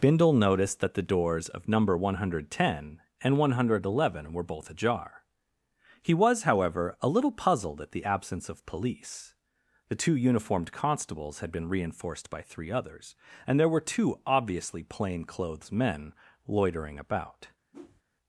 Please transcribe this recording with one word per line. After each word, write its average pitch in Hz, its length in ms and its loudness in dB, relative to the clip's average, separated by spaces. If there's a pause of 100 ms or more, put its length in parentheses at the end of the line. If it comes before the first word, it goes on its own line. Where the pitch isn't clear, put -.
Bindle 160 320 8
noticed 98 460 4
that - 160 -2
the 98 80 0
doors 85 440 0
of - 200 -10
Number 107 280 4
one 95 200 0
hundred 87 360 -4
ten 76 520 -4 (180)
and 135 160 2
one 147 140 4
hundred 117 340 2
eleven 98 480 -2
were 87 100 -4
both 85 280 -10
ajar. 82 560 -4 (720)
He 170 140 2
was, 220 300 4
however, 90 580 2
a 120 60 2
little 247 240 2
puzzled 92 500 0
at 71 80 -14
the - 160 -6
absence 95 420 -2
of - 160 -12
police. - 720 -8 (560)
The 104 60 -2
two 165 200 2
uniformed 113 560 2
constables 78 680 -6
had 82 120 -8
been 82 160 -6
reinforced 87 600 -6
by 78 100 -10
three 82 320 -12
others, 82 420 -8 (320)
and 135 140 2
there 160 80 6
were 160 140 2
two 175 440 0
obviously 95 560 -2
plain 87 440 -6
clothes 80 440 -8
men 87 440 -2 (320)
loitering 85 520 -2
about. - 520 -8 (800)